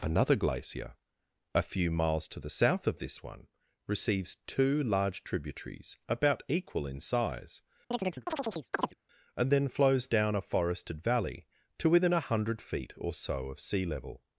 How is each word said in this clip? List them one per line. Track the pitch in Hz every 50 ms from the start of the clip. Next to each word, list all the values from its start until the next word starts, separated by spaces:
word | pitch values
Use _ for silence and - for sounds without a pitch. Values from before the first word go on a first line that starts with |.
| -
Another | 82 80 90 123 - 139
glacier, | 101 92 76 65 64 - - - 62 57 57 - _ _ _ _ _ _ _ _ _ _ _ _
a | 87
few | 82 - - 95 87 85
miles | 82 82 82 80 80 78 - -
to | - -
the | 67 76
south | - - 117 123 170 190 - 117
of | 85 -
this | 67 64 - -
one, | - 62 50 - - _ _ _ _ _ _ _ _
receives | - 104 - - - 104 95 92 - - _ _
two | - - - 135 135 139 151
large | 143 117 101 98 98 98 92 - _
tributaries | - - 87 71 76 - - - - 50 - - - - _ _ -
about | 120 - - 147 135 - - -
equal | 147 180 - - - 82 71
in | 69 67 69
size, | - - - 120 117 87 65 58 - - - - _ _ _ _ _ _ 233 - 190 185 - - - 359 330 277 262 220 - 170 127 _ - - - - - _ _ _ _ _ _ _ _
and | - 120 131
then | 143 139 143 135
flows | - - 139 135 135 131 123
down | - 113 107 107 107 107
a | 101
forested | - - - 95 87 87 87 - - - 85 78
valley | - 113 123 120 95 73 62 - - _ _ _ _ _ _ -
to | - 160
within | 165 175 180 175
a | 175 170 - -
hundred | 117 110 107 107 117 113
feet | - - - 73 64 - - -
or | - 87 82
so | - - - 73 67 65 67
of | 67 -
sea | - - - 95 95
level. | 85 76 67 65 67 58 - _ _ _